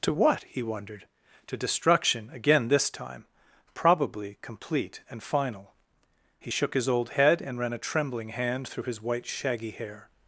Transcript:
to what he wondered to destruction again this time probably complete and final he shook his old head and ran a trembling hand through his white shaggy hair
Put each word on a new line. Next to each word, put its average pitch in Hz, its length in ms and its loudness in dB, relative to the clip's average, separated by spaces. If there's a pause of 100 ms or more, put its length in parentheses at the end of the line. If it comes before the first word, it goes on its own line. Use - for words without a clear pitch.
to 160 120 0
what 214 360 4
he 127 140 -4
wondered 104 420 -8 (420)
to 127 100 -6
destruction 120 760 2
again 135 340 4
this 139 220 4
time 127 360 -12 (480)
probably 107 680 2
complete 113 680 -6
and 117 120 -10
final 120 520 -2 (640)
he - 120 -8
shook - 240 0
his 123 140 2
old 120 240 2
head 151 300 4
and 127 180 -6
ran 120 140 -2
a 117 60 -6
trembling 123 500 -4
hand 123 380 -4
through - 180 -6
his 113 160 -4
white 120 240 -2
shaggy 117 460 -4
hair 104 380 -12 (180)